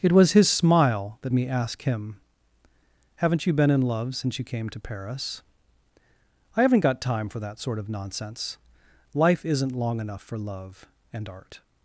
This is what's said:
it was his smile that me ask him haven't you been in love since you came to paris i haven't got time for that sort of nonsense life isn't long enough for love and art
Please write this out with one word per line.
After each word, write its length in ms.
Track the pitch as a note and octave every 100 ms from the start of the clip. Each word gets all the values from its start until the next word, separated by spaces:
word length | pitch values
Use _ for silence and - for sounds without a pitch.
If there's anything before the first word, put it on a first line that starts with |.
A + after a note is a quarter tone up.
it 100 | F#3
was 200 | F#3 F#3
his 180 | G#3 G3
smile 680 | - E3 E3+ C#3 G#2+ G2+ A2
that 120 | C3
me 140 | B2 B2+
ask 360 | B2+ A2+ -
him 340 | - A2+ G#2+ G#2 _ _ _ _ _ _ _ _ _ _
haven't 300 | E3 E3 F#3
you 60 |
been 180 | D3+ C#3+
in 120 | C#3
love 340 | B2+ A2+ B2 C3
since 220 | B2+ -
you 60 |
came 260 | A#2+ A#2 A2
to 100 | -
paris 640 | - G#2 G2 C3 - - _ _ _ _ _ _ _ _ _ _ _ -
i 60 |
haven't 180 | B3+ A#3+
got 220 | D3+ C3
time 260 | B2+ A2 G#2+
for 120 | A#2
that 200 | G#2 G#2+
sort 180 | - G#2+
of 120 | G#2
nonsense 680 | G#2+ G2 - G#2+ A2+ - - _ _ _ _ _
life 300 | C#3+ E3 F3+
isn't 320 | E3 C#3+ C3+ B2
long 240 | A#2 A#2
enough 220 | G#2+ G2
for 160 | - A2
love 480 | G#2 F#2+ F#2+ F#2+ - _ _
and 160 | A#2 G#2
art 320 | F#2 _ - _ _